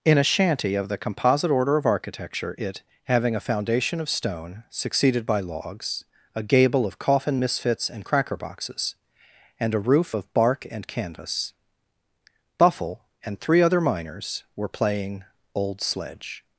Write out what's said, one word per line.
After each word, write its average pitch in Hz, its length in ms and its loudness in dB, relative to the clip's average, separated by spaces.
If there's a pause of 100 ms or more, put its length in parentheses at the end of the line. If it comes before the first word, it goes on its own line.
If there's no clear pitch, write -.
In 151 140 8
a 139 60 4
shanty 147 500 2
of 98 160 -2
the 104 80 -2
composite 139 540 2
order 135 260 2
of 143 80 -4
architecture 92 720 -2
it 98 240 -6 (220)
having 120 320 2
a 104 120 -4
foundation 117 540 -2
of 151 80 -6
stone, 90 640 -6
succeeded 123 560 0
by 107 140 0
logs, 87 640 -8 (280)
a 113 80 -4
gable 127 460 4
of 92 100 -8
coffin 139 420 2
misfits 123 520 -2
and 107 160 -10
cracker 135 340 -2
boxes, - 560 -10 (680)
and 113 140 0
a 107 60 2
roof 135 340 4
of - 220 -6
bark 120 360 2
and 113 200 -10
canvas - 640 -8 (1040)
Buffle 92 480 2 (200)
and 101 140 -8
three 170 220 4
other 175 180 4
miners 90 640 -4 (140)
were 104 100 -4
playing 101 560 -2 (320)
"old 101 260 -4
sledge." - 640 -10 (140)